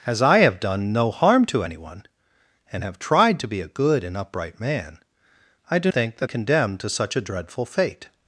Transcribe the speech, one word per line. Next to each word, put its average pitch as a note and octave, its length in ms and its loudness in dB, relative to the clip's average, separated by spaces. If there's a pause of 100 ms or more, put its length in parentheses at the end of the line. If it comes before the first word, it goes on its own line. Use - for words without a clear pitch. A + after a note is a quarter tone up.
As A#2 160 -2
I D#3 180 6
have B2 200 4
done G2+ 320 -2
no A#2 200 2
harm A3+ 340 4
to A2 180 -2
anyone E2 420 -10 (680)
and F#2 120 -6
have F#2+ 160 -10
tried F#3+ 400 4
to A#2+ 80 -6
be G2+ 140 -4
a D#2+ 60 -8
good C#3 360 0
and F2+ 120 -8
upright F2 440 -8
man, G#2+ 400 -6 (680)
I F3 80 0
do F3+ 140 0
think A2+ 260 -2
that B2 120 -4
condemned A#2 560 0
to G#2+ 100 -6
such - 260 -4
a C3 60 0
dreadful F#2+ 440 -6
fate." - 440 -4 (180)